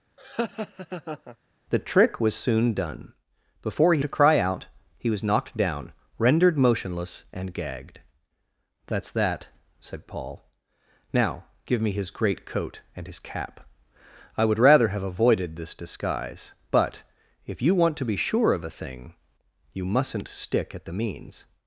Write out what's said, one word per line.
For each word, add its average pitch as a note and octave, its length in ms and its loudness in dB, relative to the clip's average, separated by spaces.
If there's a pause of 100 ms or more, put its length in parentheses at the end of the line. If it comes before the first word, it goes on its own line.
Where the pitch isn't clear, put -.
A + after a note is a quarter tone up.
(1700)
The A2+ 100 0
trick - 420 2
was A2 140 2
soon A2+ 380 2
done. D#2+ 400 -6 (480)
Before D#3 320 2
he C#3+ 120 0
to B2+ 80 -2
cry D3 300 4
out, F#2 280 -2 (320)
he A#2+ 100 -2
was G#2 140 0
knocked G#2 320 0
down, D#2 380 -2 (260)
rendered D#3+ 380 4
motionless G2+ 680 0 (100)
and F#2 200 -6
gagged. C#2 480 -8 (880)
"That's G2+ 240 -4
that," G2 360 -2 (320)
said - 280 -12
Paul. C#2+ 380 -10 (680)
"Now F#2+ 320 0 (200)
give A#2+ 160 0
me G#2+ 120 0
his G2 180 -4
great - 340 0
coat - 360 -4 (120)
and F#2 140 -10
his - 140 -12
cap. - 400 -8 (760)
I A2 60 2
would G#2+ 160 2
rather B2+ 300 8
have F#2+ 140 -4
avoided F#2+ 520 2
this E2 200 -10
disguise; C2 800 -6 (180)
but, G2+ 320 2 (420)
if G2 160 -8
you D3+ 120 2
want E3 260 2
to A#2+ 120 -2
be G2 60 0
sure A3 340 0
of F2 140 -2
a D#2+ 120 -10
thing, C2 380 -10 (560)
you F#2 140 -4
mustn't G#2+ 420 0
stick - 480 -4
at F2+ 100 -12
the E2 80 -8
means." G2 520 -6 (220)